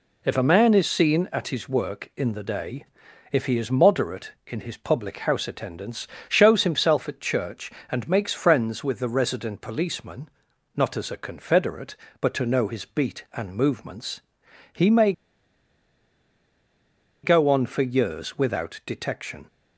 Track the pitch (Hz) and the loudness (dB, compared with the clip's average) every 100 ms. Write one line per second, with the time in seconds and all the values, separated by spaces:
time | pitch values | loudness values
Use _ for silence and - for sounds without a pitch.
0 | _ _ - 131 127 185 233 208 175 - | _ _ -2 2 4 6 8 6 4 2
1 | 160 156 185 131 - 123 - 131 92 101 | 4 4 0 -6 -4 -8 -2 -2 -2 -8
2 | - - 127 104 104 101 85 135 - _ | -12 -4 -4 -2 -6 -6 -6 -10 -14 _
3 | - - _ 135 - 120 113 131 185 160 | -20 -20 _ -2 0 -2 0 4 6 4
4 | 90 92 - _ - 117 104 - - 143 | -4 -6 -14 _ -12 -10 -10 -12 -2 -2
5 | 101 - - 127 - - 101 85 104 117 | -2 -6 -2 -2 -4 -10 -12 -10 -10 -10
6 | - - - - 214 226 180 151 170 147 | -14 -18 -4 6 6 6 0 0 2 0
7 | - - - 120 92 - - - - 127 | -2 -10 -4 -4 -4 -12 -16 -18 -6 -6
8 | 107 190 208 - 175 143 113 110 143 110 | 0 -2 -2 0 4 4 2 -4 -4 -4
9 | 123 123 123 123 117 101 - 117 175 - | -2 0 -2 -2 -6 -8 -8 -6 -4 -6
10 | - 90 156 _ _ _ _ - 135 117 | -10 -14 -14 _ _ _ _ -2 -2 -2
11 | - - - 92 - 175 131 78 - - | -6 -10 -10 -12 0 2 2 -8 -14 -16
12 | - _ 135 - 120 131 104 110 - - | -20 _ -2 0 0 2 0 -4 -6 -2
13 | 123 - - - 98 98 143 110 - 92 | -2 -4 -12 -10 -8 0 0 0 -10 -14
14 | - - _ _ _ - - - 185 226 | -12 -14 _ _ _ -20 -20 0 4 6
15 | 214 175 _ _ _ _ _ _ _ _ | 4 2 _ _ _ _ _ _ _ _
16 | _ _ _ _ _ _ _ _ _ _ | _ _ _ _ _ _ _ _ _ _
17 | _ _ - 170 143 139 120 - 131 127 | _ _ 4 4 6 2 0 -2 0 2
18 | 104 80 - - 131 101 82 - - 110 | 0 -4 -10 -2 -2 -2 -6 -10 -10 -8
19 | - - - - 73 _ _ | -6 -8 -12 -14 -18 _ _